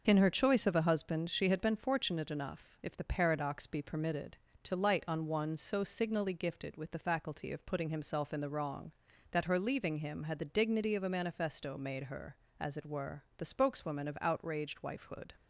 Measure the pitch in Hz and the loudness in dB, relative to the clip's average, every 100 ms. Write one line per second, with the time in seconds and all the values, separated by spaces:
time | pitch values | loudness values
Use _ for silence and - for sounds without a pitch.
0 | - 202 196 - 269 262 208 170 160 160 | 8 8 8 6 6 6 4 4 4 2
1 | - 160 170 - 190 185 220 220 - 269 | 2 -2 -2 0 2 4 2 0 0 0
2 | - 170 151 147 139 151 - - - - | 0 -2 -2 -4 -4 -8 -16 -10 -10 -8
3 | - - 170 156 147 151 - 151 - 156 | -4 2 4 4 0 -4 -4 -6 -4 -2
4 | 160 147 - - _ - - 180 202 190 | -2 -2 -6 -16 _ -14 -4 2 4 2
5 | - 160 156 156 151 160 - 202 196 - | 2 -2 0 0 0 -4 -2 -2 0 0
6 | 226 214 196 175 175 - 147 - 156 165 | 0 0 0 0 -2 -2 -12 -8 -8 -4
7 | - 165 - 151 135 143 - 175 160 156 | -2 -2 -2 -8 -8 -8 -4 -2 -2 -2
8 | 160 151 143 151 143 147 143 139 - _ | -2 -2 -2 -4 -2 -2 -4 -6 -12 _
9 | _ - - 175 170 180 214 269 180 151 | _ -20 -2 -2 2 2 2 0 0 -2
10 | 151 160 156 156 151 214 220 220 214 208 | -4 -4 -4 -4 0 2 4 2 2 0
11 | 190 180 175 - 160 - 143 139 135 135 | 0 0 -2 -2 -4 -2 -6 -6 -4 -6
12 | 131 139 - - _ _ 156 143 147 147 | -6 -8 -10 -14 _ _ -4 -4 -6 -6
13 | 139 151 _ - 165 - 262 - 170 143 | -6 -8 _ -8 -8 2 2 2 -6 -4
14 | 143 147 165 165 165 156 151 - - 156 | -4 -2 -2 -2 -2 -4 -4 -6 -8 -8
15 | - - - - | -12 -12 -12 -18